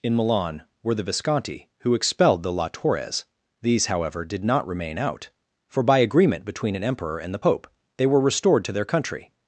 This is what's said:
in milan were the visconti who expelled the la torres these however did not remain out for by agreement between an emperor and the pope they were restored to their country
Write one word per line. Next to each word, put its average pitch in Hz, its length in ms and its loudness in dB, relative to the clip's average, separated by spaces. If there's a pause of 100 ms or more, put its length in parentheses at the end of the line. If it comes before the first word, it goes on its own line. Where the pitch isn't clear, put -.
in 117 120 0
milan 101 480 0 (180)
were 113 140 0
the 104 80 -4
visconti 98 640 -4 (100)
who 123 140 0
expelled 117 480 2
the 90 100 -4
la 85 200 -2
torres 80 540 -4 (360)
these 117 240 0
however 85 400 -4
did 92 180 -8
not 123 220 0
remain 85 320 -6
out 120 320 -6 (380)
for - 160 -2
by 135 160 6
agreement 127 440 4
between 104 320 -4
an 92 80 -4
emperor 85 360 -4
and 87 140 -6
the - 60 -6
pope - 300 0 (300)
they 131 100 2
were 139 140 4
restored 135 440 4
to 120 60 -6
their 101 140 -2
country - 480 -4 (140)